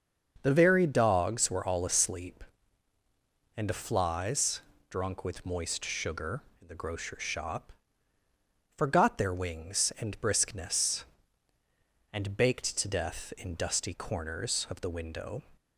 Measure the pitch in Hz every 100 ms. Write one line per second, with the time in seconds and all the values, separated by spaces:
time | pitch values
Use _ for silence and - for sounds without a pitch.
0 | _ _ _ - 135 143 175 185 175 127
1 | 113 92 90 117 - 92 95 90 90 -
2 | - 92 90 - - _ _ _ _ _
3 | _ _ _ _ _ - 104 95 - 107
4 | 87 82 98 143 - - - _ _ 95
5 | 95 92 92 92 92 90 85 - - -
6 | - 80 80 123 - _ 85 85 82 82
7 | - - - - 80 104 - - _ _
8 | _ _ _ _ _ _ _ - 147 175
9 | 233 - 98 90 90 80 82 98 - -
10 | 110 101 110 98 - 92 87 - - -
11 | - _ _ _ _ _ _ _ _ _
12 | _ 104 101 101 127 123 - - 101 95
13 | 82 - - - 92 82 87 - - 85
14 | - 90 80 85 104 - - - 92 85
15 | 80 80 87 113 - - _